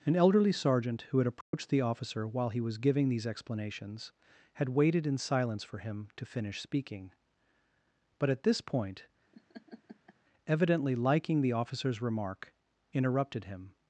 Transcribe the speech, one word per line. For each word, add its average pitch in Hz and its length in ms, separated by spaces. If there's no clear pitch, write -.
An 151 100
elderly 190 360
sergeant 123 580
who 131 100
had 127 80
approached - 420
the 139 120
officer 117 460
while 120 220
he 110 100
was 117 200
giving 139 300
these 117 180
explanations 107 840
had 135 160
waited 151 360
in 139 120
silence 123 460
for - 140
him 104 400
to - 80
finish 104 360
speaking, 101 500
but 139 120
at 135 140
this 226 180
point, 98 440
evidently 156 480
liking 147 460
the 127 120
officer's 117 480
remark, 110 520
interrupted 131 520
him. 95 280